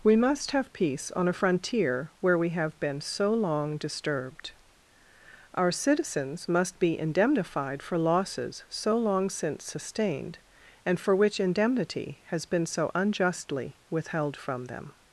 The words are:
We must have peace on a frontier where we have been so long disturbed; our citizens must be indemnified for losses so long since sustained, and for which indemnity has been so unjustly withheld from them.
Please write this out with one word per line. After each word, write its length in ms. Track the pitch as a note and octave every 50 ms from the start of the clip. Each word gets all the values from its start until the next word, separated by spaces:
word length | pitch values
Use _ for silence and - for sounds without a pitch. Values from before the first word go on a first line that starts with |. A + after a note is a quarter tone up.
| -
We 120 | G#3+ A3
must 340 | A3+ A#3+ C4 D4 C#4 - -
have 240 | - C#4 B3+ - -
peace 380 | - G3 D3 C3 - - -
on 160 | - F3+ F3+
a 60 | F3
frontier 800 | F3 - G#3 F#3 F3+ F3+ - - - A#3 F3 C3 B2+ B2+ D#3 - _ _
where 160 | - F#3 F3+
we 140 | E3 E3+ F3
have 280 | E3 F3+ D#3 D#3 - _
been 220 | E3+ C#3+ C#3 C#3+
so 320 | - - - - G3+ G3+ A3+
long 440 | A#3 G#3+ F3 D3+ D3+ D3 D3+ D3+
disturbed; 760 | D3 - D3+ - - - D3+ D3 C3+ B2+ C3 D#3+ - - - - - - _ _ _ _ _ _ _ - - - - - - - - - - -
our 180 | - F3+ F3 F3
citizens 760 | - - C#4 D4 D4+ D#4 - - D#3 C3+ C3+ D3 E3+ -
must 320 | - E3+ F3 F#3 F3+ - -
be 180 | F#3 E3+ D#3+
indemnified 880 | - D#3 D#3+ D3 F3+ G#3 C4 D4+ A#3+ E3 - - D#3 C#3 C3+ C#3 C#3+ -
for 140 | - F#3
losses 680 | E3 D#3+ D#3+ E3 F3+ G3 - - - A#2+ - - - - -
so 280 | - - - A3 A3
long 320 | A#3 A#3 G#3+ F#3+ F#3+ F#3+ G3
since 360 | - - - D#3 C#3 - -
sustained, 760 | - - D3+ - - - - G#3+ G3 D3 C3 A#2 - E3+ - _ _ - - - - - - _
and 160 | F3+ F3+ F3
for 160 | - G#3 G3
which 240 | F#3+ G#3 G#3 - -
indemnity 800 | G3 F3+ F3 G#3 G#3+ A#3 C4 B3 E3+ - - C3 - - C#3 - _
has 180 | - F3+ D#3+ -
been 200 | - F#3 E3+ E3+
so 280 | D#3+ - E3+ D#3 - -
unjustly 800 | F3 F#3+ G#3 G3+ - F#3+ F3+ E3+ - - - D3 C3+ A2+ C#3+ - _ _ _
withheld 480 | E3 D#3+ D#3 - - E3 D3+ C#3+ C#3
from 280 | - - - C3 B2 B2+
them. 280 | A#2+ A#2 A#2+ - D3 - _ _ _